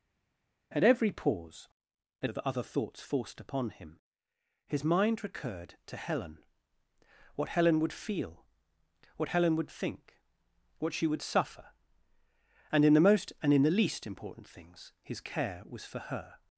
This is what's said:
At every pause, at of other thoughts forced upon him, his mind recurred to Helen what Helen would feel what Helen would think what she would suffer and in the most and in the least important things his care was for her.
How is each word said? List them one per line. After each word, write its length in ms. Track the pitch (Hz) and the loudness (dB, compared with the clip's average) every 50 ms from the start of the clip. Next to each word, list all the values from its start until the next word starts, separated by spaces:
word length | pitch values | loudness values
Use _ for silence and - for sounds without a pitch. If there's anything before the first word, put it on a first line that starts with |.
| _ _ _ _ _ _ _ _ _ _ _ _ _ _ - | _ _ _ _ _ _ _ _ _ _ _ _ _ _ 0
At 100 | 151 160 | 4 6
every 280 | 226 254 - 233 208 | 6 6 6 2 0
pause, 560 | - - - 151 110 87 82 82 - - - _ _ _ _ _ _ _ _ _ _ _ | 0 0 0 0 0 0 -6 -14 -18 -20 -20 _ _ _ _ _ _ _ _ _ _ _
at 80 | - | -6
of 80 | 123 107 - | -6 -6 -4
other 240 | - 139 123 127 117 | -4 -2 -4 -4 -6
thoughts 360 | - - 147 113 - - - | -2 -2 -2 -2 -2 -8 -16
forced 400 | - - - 131 113 - - - | -8 -4 -4 -4 -4 -6 -12 -16
upon 300 | 107 - - 135 123 110 | -12 -6 -4 -4 -4 -4
him, 300 | - - 87 78 82 _ _ _ _ _ _ _ _ _ _ _ _ _ _ | -6 -10 -16 -16 -16 _ _ _ _ _ _ _ _ _ _ _ _ _ _
his 180 | _ 151 139 143 | _ -6 -2 0
mind 400 | 156 170 180 202 220 226 214 - | 0 2 2 2 0 0 -4 -6
recurred 520 | 185 - - - 123 98 87 85 - - _ _ | -10 -10 -8 -8 -8 -8 -8 -12 -14 -18 _ _
to 100 | - - | -14 -12
Helen 440 | 110 - - 165 131 92 80 78 - _ _ _ _ _ _ _ _ _ _ _ _ _ _ _ _ - - - | -10 -6 -6 -4 -4 -6 -8 -12 -18 _ _ _ _ _ _ _ _ _ _ _ _ _ _ _ _ -20 -12 -8
what 140 | - 147 - | -6 -6 -2
Helen 300 | - 180 170 170 160 156 | 2 4 4 6 6 4
would 140 | 156 147 - | 2 -2 -4
feel 460 | - - - 208 180 117 85 85 - _ _ _ _ _ _ _ _ _ _ _ _ _ _ _ | -8 -6 -6 -4 -4 -4 -6 -8 -18 _ _ _ _ _ _ _ _ _ _ _ _ _ _ _
what 140 | - 160 - | -8 -6 0
Helen 240 | - 175 175 170 160 | 2 2 4 4 2
would 140 | 160 156 - | 2 -2 -6
think 460 | - - 202 151 95 - _ - _ _ _ _ _ _ _ _ _ _ _ _ _ _ | -6 -6 -4 -4 -4 -8 _ -20 _ _ _ _ _ _ _ _ _ _ _ _ _ _
what 140 | 156 165 - | -4 -4 -2
she 120 | - 165 | 0 0
would 160 | 156 151 151 | 0 0 -2
suffer 440 | - - - 196 - - - - - - _ _ _ _ _ _ _ _ _ _ _ _ _ _ _ _ _ _ _ _ | -6 0 0 0 0 0 -10 -20 -20 -20 _ _ _ _ _ _ _ _ _ _ _ _ _ _ _ _ _ _ _ _
and 120 | - 151 147 | 2 4 6
in 100 | 151 151 | 8 8
the 60 | 151 | 8
most 340 | 170 196 214 202 - - - _ | 8 6 6 4 0 -8 -12 _
and 120 | - 147 147 | 2 4 4
in 80 | 139 | 6
the 80 | 139 151 | 6 4
least 360 | 175 214 214 147 - - - | 4 2 2 0 0 -6 -10
important 420 | 110 98 - - 98 - - 98 | -10 -10 -8 -10 -12 -12 -12 -18
things 460 | - - 90 80 87 87 - - - _ _ | -18 -20 -20 -20 -20 -20 -20 -20 -20 _ _
his 180 | _ - 123 - | _ -10 -10 -10
care 420 | _ - - 165 135 104 90 87 104 | _ -8 -6 -4 -4 -4 -6 -10 -12
was 200 | - 127 107 - | -12 -14 -14 -14
for 140 | - - 120 | -10 -10 -10
her. 380 | - - 139 107 85 - - _ _ _ _ | -8 -6 -8 -8 -8 -12 -20 _ _ _ _